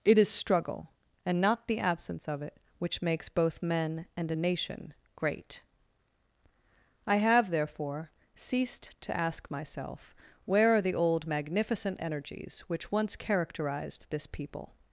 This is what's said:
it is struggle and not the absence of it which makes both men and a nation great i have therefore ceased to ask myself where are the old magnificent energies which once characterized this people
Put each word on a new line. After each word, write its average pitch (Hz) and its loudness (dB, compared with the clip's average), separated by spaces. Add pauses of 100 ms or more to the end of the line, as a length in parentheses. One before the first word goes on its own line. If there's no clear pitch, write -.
it 214 8
is 208 6
struggle - 0 (360)
and 175 2
not 202 2
the 220 -2
absence 170 -2
of 147 -4
it - -10 (220)
which - -4
makes 165 0
both 165 2
men 160 -2 (100)
and 165 -2
a 160 0
nation 165 -2 (220)
great - -6 (1400)
i 190 4
have 220 4
therefore 151 -4 (260)
ceased - -4
to - -4
ask 165 -4
myself - -8 (300)
where 220 6
are 214 6
the 180 0
old 165 2
magnificent 175 -2
energies - -6
which - -4
once 214 -2
characterized 151 -2
this 151 -4
people - -10 (180)